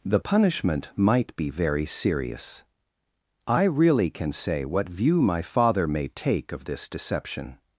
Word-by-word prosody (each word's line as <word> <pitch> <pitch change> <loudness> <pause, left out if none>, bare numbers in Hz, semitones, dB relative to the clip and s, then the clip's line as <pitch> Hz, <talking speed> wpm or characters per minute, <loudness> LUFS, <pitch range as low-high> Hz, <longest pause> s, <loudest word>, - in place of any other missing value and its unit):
'The - - +2
punishment 170 - +1
might 110 +5 +2
be 75 -3 -3
very 75 0 -1
serious. 65 -4 -3 0.8
I 190 - +3
really 155 - +4
can 75 -1 -5
say 70 -1 -3
what 95 +8 -2
view 135 - +2
my 85 -8 +2
father 110 -2 +2
may 75 -2 -2
take - - -3
of - - -9
this - - -6
deception. 65 +1 -6
90 Hz, 145 wpm, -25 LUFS, 75-125 Hz, 0.8 s, really